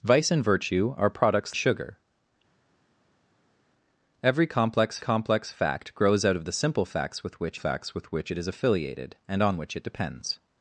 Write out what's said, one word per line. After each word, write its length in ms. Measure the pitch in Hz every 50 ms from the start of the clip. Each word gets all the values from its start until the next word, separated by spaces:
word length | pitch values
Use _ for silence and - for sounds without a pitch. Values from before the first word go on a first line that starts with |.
| -
Vice 280 | 113 123 151 156 -
and 120 | 180 156 113
virtue 520 | 107 98 92 - - 92 92 101 120 139
are 140 | 78 101 104
products 440 | - - 123 110 101 104 - - -
sugar; 440 | - - 135 104 - 65 - - _ _ _ _ _ _ _ _ _ _ _ _ _ _ _ _ _ _ _ _ _ _ _ _ _ _ _ _ _ _ _ _ _ _ _ _ _ _ _ _ _ _ _ _ _ -
every 240 | 127 131 151 165
complex 520 | 156 - 123 113 113 113 113 110 110 - -
complex 540 | - - 113 110 107 - 110 110 - -
fact 440 | - - 92 76 67 71 - - _
grows 280 | - 104 98 104 101
out 140 | 98 101 92
of 80 | 87 80
the 80 | 87
simple 320 | - - - 156 151 - 92
facts 380 | - - 85 69 69 - -
with 180 | - 98 - _
which 180 | 85 82 -
facts 400 | - - 78 69 69 - - -
with 180 | 85 - -
which 180 | - 78 76 -
it 60 | 90
is 120 | 85 85 92
affiliated 680 | - - - 127 104 87 76 67 62 65 64 - - _ _
and 160 | - 98 98
on 140 | 104 101 95
which 220 | 82 76 - -
it 80 | 82 -
depends. 560 | - - - 95 71 65 60 - - - _ _ _ _ _